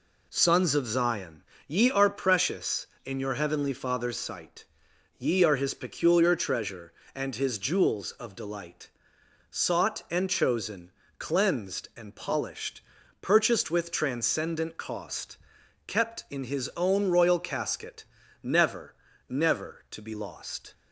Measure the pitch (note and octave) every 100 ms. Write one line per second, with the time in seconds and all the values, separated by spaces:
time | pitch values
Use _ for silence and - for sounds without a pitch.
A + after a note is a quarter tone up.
0 | _ _ _ - E3+ F3 F3+ C#3 A#2+ A#2+
1 | A#2+ A2 F2 D#2+ _ - - E3 B3 G3+
2 | G3+ G3+ F#3 F3+ - F#2+ - - - _
3 | - C3+ C3+ B2 D3+ D3 C#3+ C3 B2+ B2+
4 | A#2+ A2+ - F#2 E2 - - _ _ _
5 | _ _ B2+ F#3 E3 C3+ C3+ - A#2+ -
6 | E3+ F3 E3+ F3 - B2 G2+ F#2 E2+ _
7 | - C3+ C3+ A#2 C3+ G#2+ A2+ F#3+ D#3+ G#2+
8 | G2 - A#2 G2 G#2 G#2 F2 - - _
9 | _ _ _ _ _ - - F3 G3+ G#3
10 | - E3+ F#3+ - C#3+ A#2+ G#2 G2 F2 _
11 | _ _ - E3+ G#3 C3+ G2 - - -
12 | G#2 - - D3+ A2 - - - _ -
13 | _ _ - G#3+ G#3+ A#3 - E3+ E3 -
14 | C#3+ A#2+ A2+ - E3 E3 D#3+ - - A2
15 | D#2+ - - - - _ _ _ - G#3+
16 | A3+ - - C#3+ B2 C#3 A#2 - F#3 G3
17 | G3+ F3 F3 F3 - C3 G#2+ - F#2 -
18 | - _ _ _ B2 D#3+ D#3 F#2+ D2 _
19 | _ _ _ C3 D#3+ A#2 F2 - _ -
20 | A2 G#2+ G2+ D2+ - - - _ _